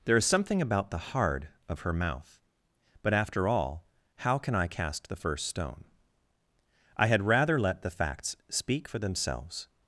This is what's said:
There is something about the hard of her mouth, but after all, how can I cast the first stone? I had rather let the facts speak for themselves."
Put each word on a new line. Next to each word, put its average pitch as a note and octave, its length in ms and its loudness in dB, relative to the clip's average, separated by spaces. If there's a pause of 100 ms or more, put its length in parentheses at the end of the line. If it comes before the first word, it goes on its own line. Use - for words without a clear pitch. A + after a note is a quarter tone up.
There A#2 120 6
is A2 80 4
something G3 380 2
about G#2+ 300 0
the - 180 -8
hard D2+ 400 0 (180)
of - 140 -6
her F2 120 -2
mouth, E2 460 -4 (640)
but G#2 100 4
after G#2 360 2
all, D#2+ 360 0 (340)
how C3 200 0
can B2 160 -2
I F2 140 2
cast D#2+ 400 -6
the - 80 -6
first - 300 -4
stone? D#2+ 360 -6 (1120)
I A2 100 4
had G#2 200 4
rather C#3+ 320 4
let F#2 240 0
the F#2 80 -4
facts - 460 -4 (120)
speak - 380 -2
for - 120 -8
themselves." F2 720 -6 (180)